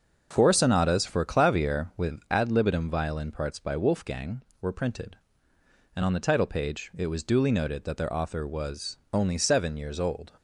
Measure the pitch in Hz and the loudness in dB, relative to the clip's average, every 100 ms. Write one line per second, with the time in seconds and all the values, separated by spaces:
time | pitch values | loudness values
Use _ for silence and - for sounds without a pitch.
0 | _ _ _ - 135 185 139 95 82 92 | _ _ _ 4 6 6 4 4 4 2
1 | - 90 80 - 160 101 73 73 82 - | 0 -2 0 4 4 4 0 -2 -4 -4
2 | 85 76 _ 101 117 113 104 85 82 80 | -4 -4 _ 0 2 2 2 0 0 -2
3 | 78 78 78 - 73 - 78 71 117 170 | -2 -2 -6 -4 -6 -4 -6 0 0 0
4 | - - 69 123 _ _ - - 127 - | -4 -8 -6 -10 _ _ -8 -4 -6 -6
5 | - - _ _ _ _ _ _ _ - | -12 -14 _ _ _ _ _ _ _ -4
6 | 185 175 151 151 90 82 73 76 - - | 0 0 2 2 2 0 -4 -6 -12 -6
7 | 85 80 - 123 139 101 76 71 - 78 | -4 -4 2 2 4 2 0 -4 -6 -4
8 | 82 80 80 82 73 78 73 69 - - | -4 -2 -4 -4 -6 -4 -6 -6 -12 -14
9 | _ 101 98 85 - 139 85 76 73 76 | _ 0 0 0 2 2 2 -4 -8 -2
10 | 87 71 - _ | -2 -4 -12 _